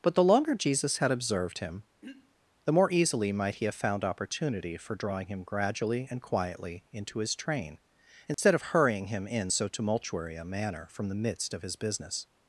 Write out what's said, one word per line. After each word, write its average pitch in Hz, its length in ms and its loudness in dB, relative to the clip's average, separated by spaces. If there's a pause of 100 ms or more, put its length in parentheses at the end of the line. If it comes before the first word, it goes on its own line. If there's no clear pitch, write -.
But 175 140 4
the 185 80 8
longer 262 320 8
Jesus 143 420 0
had 135 140 4
observed 113 480 0
him, 90 240 -6 (800)
the 151 80 2
more 180 200 6
easily 143 420 2
might 101 220 0
he - 100 -2
have 104 100 0
found 101 300 0
opportunity 92 720 -4
for - 180 -8
drawing 95 320 -4
him 95 160 -6
gradually 110 680 -2
and 123 100 -6
quietly 90 680 -4
into 104 280 -8
his 107 160 -4
train, 110 440 -6 (480)
instead 175 260 4
of 160 80 2
hurrying 110 460 2
him 101 180 -2
in 98 260 -2
so 101 180 0
tumultuary 101 680 -2
a 82 80 -8
manner 92 460 -6
from 101 180 -6
the 98 80 -4
midst 107 380 -4
of 90 80 -8
his 92 140 -8
business. - 500 -6 (240)